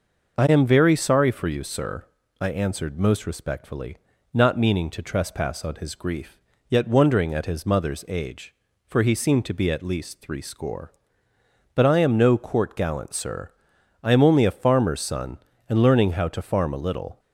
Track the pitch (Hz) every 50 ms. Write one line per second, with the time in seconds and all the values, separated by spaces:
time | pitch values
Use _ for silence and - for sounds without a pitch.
0 | _ _ _ _ _ _ _ - 123 147 156 147 135 120 127 135 151 165 160 151
1 | - - 131 135 143 131 117 - - 85 73 69 69 - - - 71 50 50 -
2 | - _ _ _ _ _ _ _ 95 95 73 90 101 98 92 - 82 76 71 78
3 | 95 107 107 - - - 80 - _ 78 69 65 - - - 69 64 62 - _
4 | _ _ _ _ _ _ - 117 120 123 - 117 117 110 104 92 85 80 - -
5 | 85 - - 98 85 - _ - 82 67 - - - 80 76 - 85 76 - _
6 | - 90 85 73 - - _ _ _ _ _ _ _ _ 123 120 117 113 113 131
7 | 147 151 131 101 85 80 78 76 - - 85 78 - 101 101 98 82 76 71 -
8 | - - 92 87 76 64 - - - - _ _ _ _ _ _ _ _ - 127
9 | 110 120 113 - - 156 143 127 - - 95 - 98 85 78 76 90 90 92 82
10 | 73 - - _ - - 78 69 67 - - _ - 71 53 50 - - _ _
11 | _ _ _ _ _ _ _ _ _ _ _ _ _ _ _ - 127 139 156 170
12 | 170 139 113 110 117 123 123 117 - - - 120 101 - - - 95 80 76 69
13 | 50 - - - - 65 52 50 - - _ _ _ _ _ _ _ _ _ _
14 | - 113 123 127 139 156 160 143 117 95 - _ - 127 131 131 117 87 73 69
15 | - - - 65 64 65 62 - _ _ _ _ _ _ 110 113 117 127 135 120
16 | 107 95 85 98 87 80 - - - - - 98 87 76 69 67 71 90 85 67
17 | 50 50 - _ _ _